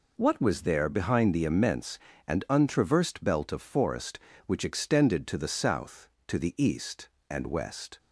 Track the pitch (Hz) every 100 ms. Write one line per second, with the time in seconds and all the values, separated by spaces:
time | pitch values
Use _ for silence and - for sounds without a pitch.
0 | _ - 254 - 117 85 90 76 76 85
1 | 87 123 110 82 78 82 113 64 - -
2 | - - - 85 - 139 143 - 92 160
3 | 175 - 98 80 76 71 - 147 98 62
4 | - - - - - 92 85 - - 147
5 | 143 85 65 82 76 - 127 73 - -
6 | - _ - 90 87 - 131 64 - -
7 | - _ _ 71 64 78 50 - - -
8 | _